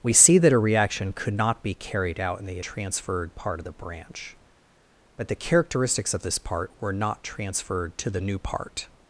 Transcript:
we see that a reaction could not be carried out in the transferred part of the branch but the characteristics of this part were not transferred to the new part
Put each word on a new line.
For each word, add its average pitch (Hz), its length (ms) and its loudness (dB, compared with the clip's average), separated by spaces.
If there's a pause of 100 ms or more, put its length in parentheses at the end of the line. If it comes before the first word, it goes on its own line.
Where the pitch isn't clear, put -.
we 117 100 2
see 170 260 10
that 165 140 8
a 123 40 6
reaction 107 560 2
could - 220 -4
not 110 280 0
be 101 120 -2
carried 92 440 -4
out 92 200 -4
in 98 80 -12
the 90 140 -8
transferred 92 760 -6
part 85 240 -6
of 82 60 -12
the 87 60 -10
branch - 640 -14 (800)
but 113 120 -6
the 131 60 -2
characteristics - 800 0
of - 80 -4
this 87 160 -4
part 90 420 -4
were 101 140 -4
not 104 300 -4
transferred 92 760 -6
to 123 100 -4
the 95 120 -4
new 98 160 -4
part - 500 -8 (220)